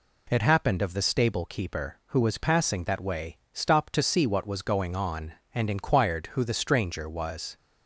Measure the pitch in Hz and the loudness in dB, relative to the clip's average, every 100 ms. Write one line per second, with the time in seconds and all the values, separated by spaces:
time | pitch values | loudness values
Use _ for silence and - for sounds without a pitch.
0 | _ _ - 120 113 160 - 92 95 95 | _ _ -2 2 4 4 4 0 0 0
1 | - - 117 98 82 - 90 - 71 - | 0 2 2 0 -6 -6 -6 -4 -6 -10
2 | _ 135 113 - - 165 - 95 85 95 | _ 2 2 0 2 2 2 -2 -2 -2
3 | 95 82 82 - _ - - 156 - - | -2 -4 -6 -12 _ -6 2 2 2 -2
4 | 135 185 131 98 101 98 - 98 90 92 | 0 2 2 0 -2 -6 0 0 0 -2
5 | 95 80 78 - _ 123 107 98 - 143 | -4 -4 -8 -14 _ -4 -2 -2 2 4
6 | 104 82 - - 117 113 - 139 92 80 | 4 -2 -4 -4 -2 -2 2 2 2 -4
7 | 78 80 80 82 - - _ _ | -6 -6 -6 -6 -12 -14 _ _